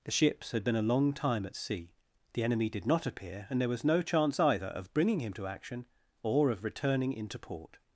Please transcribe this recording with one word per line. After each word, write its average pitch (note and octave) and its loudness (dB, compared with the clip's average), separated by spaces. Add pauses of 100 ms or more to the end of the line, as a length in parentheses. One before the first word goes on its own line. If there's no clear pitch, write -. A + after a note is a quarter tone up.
The - -8
ships - 2
had A2+ -2
been A2+ 2
a A2+ 2
long C3+ 4
time A#2+ -2
at F#2 -10
sea, E2+ -6 (400)
the A#2+ -2
enemy A2+ 2
did G2+ -4
not D#3+ 2
appear G2+ -8
and B2+ 0
there B2 2
was A#2+ -2
no D#3+ 4
chance D3+ 0
either A2 2
of - -8
bringing F#3+ 2
him A2 -4
to F#2+ -6
action, A#2+ -8 (380)
or C3+ 4
of G2+ -2
returning C3 0
into G#2+ -6
port. - -10 (180)